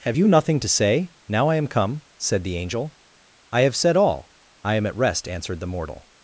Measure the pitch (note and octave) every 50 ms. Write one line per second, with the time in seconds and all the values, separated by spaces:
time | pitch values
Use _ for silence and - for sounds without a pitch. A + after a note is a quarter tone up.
0 | - B2 A2+ D3 G3 A3 F3+ D#3 - - D#3+ C#3 A2+ G#2 - - A2+ G2+ A2+ D3
1 | F#3 F3 _ _ _ - G#2 A2 C3+ D#3 D#3+ D#3 D3+ B2+ - A#2+ G2 G2+ C3 D3+
2 | _ _ _ _ - - A2+ F#2+ F2 F#2 F2 E2+ F2+ F2 - A2+ C#3 D#3 - _
3 | _ _ _ _ _ _ _ _ _ _ - A#2+ C3 C#3 A#2+ - - E3+ E3 F#3
4 | G3+ D#3 D#2+ C2 - _ _ _ _ _ _ _ - G2+ A2 A2 G#2+ G2+ - G2+
5 | C3 A#2 E2+ - - - F2+ F2 - - F#2 D#2+ F2+ F2+ F2+ F2+ D#2+ D#2 - -
6 | - _ _ _